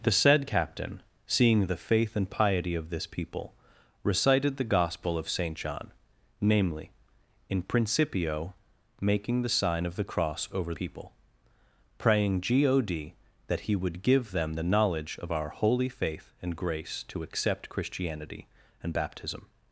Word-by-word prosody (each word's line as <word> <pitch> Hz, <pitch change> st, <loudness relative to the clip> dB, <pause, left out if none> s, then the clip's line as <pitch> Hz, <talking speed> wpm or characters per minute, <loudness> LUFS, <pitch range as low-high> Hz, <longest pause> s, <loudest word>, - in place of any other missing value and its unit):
"The 115 Hz, -, +3 dB
said 140 Hz, +8 st, +7 dB
captain, 85 Hz, -, -2 dB, 0.2 s
seeing 110 Hz, -5 st, +5 dB
the 90 Hz, -1 st, -2 dB
faith 110 Hz, +3 st, +1 dB
and 100 Hz, -2 st, -1 dB
piety 95 Hz, -4 st, +2 dB
of 80 Hz, -1 st, -4 dB
this 80 Hz, -2 st, -3 dB
people, -, -, -7 dB, 0.5 s
recited 135 Hz, +8 st, +4 dB
the 130 Hz, -4 st, -3 dB
Gospel 85 Hz, 0 st, +1 dB
of 80 Hz, -, -5 dB
Saint 85 Hz, -3 st, -1 dB
John, -, -, -6 dB, 0.5 s
namely: 100 Hz, -7 st, +2 dB, 0.6 s
In 95 Hz, -2 st, -1 dB
principio, 95 Hz, -, 0 dB, 0.5 s
making 105 Hz, +5 st, +1 dB
the 120 Hz, -1 st, -2 dB
sign 85 Hz, -6 st, +2 dB
of 85 Hz, 0 st, -5 dB
the 105 Hz, -, -1 dB
cross 75 Hz, -5 st, -2 dB
over 85 Hz, -3 st, -2 dB
people, -, -, -9 dB, 0.8 s
praying 105 Hz, -4 st, +3 dB
GOD 120 Hz, -, +2 dB, 0.3 s
that -, -, -3 dB
he 105 Hz, -, +3 dB
would 90 Hz, -1 st, -4 dB
give 125 Hz, -5 st, +3 dB
them 80 Hz, -3 st, -1 dB
the 80 Hz, +2 st, -2 dB
knowledge 90 Hz, -7 st, +1 dB
of 85 Hz, -, -8 dB
our 75 Hz, -2 st, -2 dB
holy 125 Hz, +4 st, +2 dB
faith 80 Hz, -10 st, -5 dB
and 85 Hz, -2 st, -4 dB
grace 80 Hz, -3 st, -4 dB
to -, -, -7 dB
accept -, -, -2 dB
Christianity 80 Hz, -4 st, -6 dB, 0.3 s
and 85 Hz, -, -3 dB
baptism. -, -, -4 dB
95 Hz, 145 wpm, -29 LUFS, 85-110 Hz, 0.8 s, said